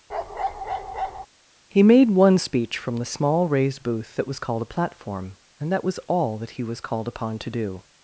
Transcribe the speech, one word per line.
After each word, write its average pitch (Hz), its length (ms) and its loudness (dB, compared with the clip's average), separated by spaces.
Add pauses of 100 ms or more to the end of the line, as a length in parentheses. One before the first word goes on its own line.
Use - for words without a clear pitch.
(1700)
He 196 100 6
made 233 280 8
one 190 260 8
speech 120 420 -2
from 120 180 -6
the 117 100 -4
small 160 420 0
raised 135 360 0
booth 113 320 -4
that - 100 -2
was 135 140 -8
called 117 240 -4
a - 20 -4
platform, 98 720 -6 (240)
and 156 120 -4
that 190 120 -2
was 190 240 -4
all 151 300 0
that 113 200 -8
he 123 60 -4
was 113 160 -6
called 113 280 -4
upon 113 300 -6
to - 100 -8
do. 107 360 -4 (200)